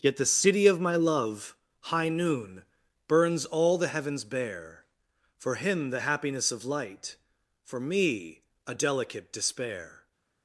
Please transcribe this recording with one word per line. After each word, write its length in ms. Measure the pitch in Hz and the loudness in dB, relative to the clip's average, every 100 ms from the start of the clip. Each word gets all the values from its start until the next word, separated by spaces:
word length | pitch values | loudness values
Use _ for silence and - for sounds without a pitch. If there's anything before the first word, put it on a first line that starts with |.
Yet 160 | 139 135 | 2 2
the 80 | |
city 400 | 131 - 196 202 | 0 4 4 6
of 160 | 202 175 | 6 6
my 140 | 175 | 0
love 600 | 170 165 151 110 107 - - _ _ | 2 2 2 0 -4 -12 -18 _ _
High 240 | - 165 160 | -4 -2 0
noon 540 | 165 175 135 98 92 - _ _ _ - | 0 0 -2 -6 -18 -20 _ _ _ 2
burns 380 | 156 170 170 | 4 4 0
all 320 | 127 160 170 175 | -2 2 4 4
the 100 | 165 | 0
heavens 360 | 156 143 143 | -2 -4 -6
bare 600 | 104 127 120 90 80 82 _ _ _ _ _ _ | -6 -4 -4 -8 -14 -20 _ _ _ _ _ _
For 180 | 131 | -4
him 360 | 117 165 185 139 | -2 0 0 -2
the 100 | 123 | -2
happiness 500 | 123 147 147 135 - | -2 0 -2 -2 -4
of 140 | 120 | -4
light, 520 | 120 147 110 98 - - _ _ _ _ | -4 -4 -6 -12 -16 -18 _ _ _ _
For 160 | - 127 | -12 -8
me 640 | 131 196 180 107 82 80 _ _ | -2 2 2 0 -8 -18 _ _
a 80 | - | -14
delicate 640 | 123 147 139 113 107 95 | -2 0 0 -4 -8 -12
despair. 720 | 110 - - 120 95 80 - _ _ _ _ | -6 -6 -4 -8 -8 -12 -20 _ _ _ _